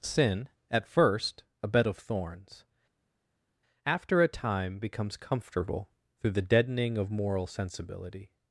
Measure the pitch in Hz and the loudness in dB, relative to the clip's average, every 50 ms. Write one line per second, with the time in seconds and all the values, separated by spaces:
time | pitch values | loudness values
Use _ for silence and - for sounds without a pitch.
0 | - - - - 143 110 92 101 131 - _ _ _ _ 117 113 - - - 170 | -8 -2 2 2 2 4 2 0 -4 -10 _ _ _ _ -2 -2 -2 0 2 4
1 | 165 113 95 110 - - - - _ _ _ _ - 107 104 120 117 113 95 - | 4 4 4 0 -4 -6 -8 -10 _ _ _ _ -6 2 2 2 2 2 -2 -4
2 | - - 113 98 90 82 85 90 98 _ - - _ _ _ _ _ _ _ _ | -6 -4 -4 -4 -4 -6 -10 -14 -18 _ -20 -20 _ _ _ _ _ _ _ _
3 | _ _ _ _ _ _ _ _ _ _ _ _ _ _ _ _ _ 143 165 180 | _ _ _ _ _ _ _ _ _ _ _ _ _ _ _ _ _ -2 -2 -2
4 | - - 185 175 170 160 - - - 117 101 95 92 92 95 98 107 104 - - | 0 2 4 6 6 4 2 -2 -2 0 0 0 0 -2 -4 -6 -8 -6 -4 -4
5 | 110 104 - - - - 135 123 - - - 90 85 101 - - 98 _ _ _ | -4 -4 -4 -10 -4 -2 -2 -2 -2 -4 -4 -2 -2 -2 -4 -6 -6 _ _ _
6 | _ _ _ _ - 110 95 101 95 92 113 117 123 131 127 123 120 117 117 107 | _ _ _ _ -2 0 0 0 2 6 4 4 4 4 0 -2 -2 0 0 -2
7 | 98 98 107 104 101 101 98 95 90 90 - - 98 90 - - 90 95 92 92 | -2 -2 -2 -2 0 0 0 -2 -2 -4 -6 -6 -6 -6 -6 -10 -10 -10 -10 -10
8 | 92 90 87 95 98 - _ _ _ _ | -10 -12 -12 -14 -16 -18 _ _ _ _